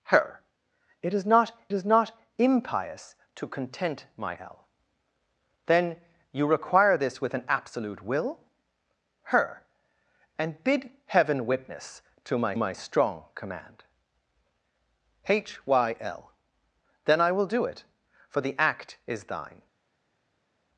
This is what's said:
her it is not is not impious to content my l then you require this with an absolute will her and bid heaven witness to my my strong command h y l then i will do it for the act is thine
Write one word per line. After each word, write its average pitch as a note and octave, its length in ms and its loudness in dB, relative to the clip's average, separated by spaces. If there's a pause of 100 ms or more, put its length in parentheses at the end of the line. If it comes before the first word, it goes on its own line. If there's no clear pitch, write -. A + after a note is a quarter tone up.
her - 380 2 (600)
it F3 100 -2
is G3 120 -2
not A3+ 280 4 (180)
is F#3+ 120 -4
not A3 280 2 (240)
impious A3 760 -2 (220)
to D3 100 -6
content C3+ 600 -6 (100)
my F#2 220 -6
l - 260 -18 (1000)
then E3+ 280 2 (360)
you C#3+ 160 0
require F3+ 500 4
this C3+ 240 -2
with B2+ 120 -2
an C3 140 -4
absolute G#2 540 -4
will D3+ 380 -4 (840)
her - 400 0 (760)
and D#3 260 -4
bid C4 260 0 (180)
heaven C#3+ 400 4
witness - 560 -6 (220)
to C3 120 0
my A2+ 180 0
my G#2+ 160 0
strong F#2+ 540 -2 (100)
command - 480 -12 (1400)
h G#3 380 -2
y B2 340 2
l G2 320 -12 (720)
then D#3 140 4
i E3+ 120 4
will F#3+ 160 0
do G#3+ 180 0
it - 180 -8 (460)
for C#3+ 120 0
the C3+ 160 -4
act D3+ 400 -2 (100)
is A2+ 180 -8
thine - 360 -10 (1160)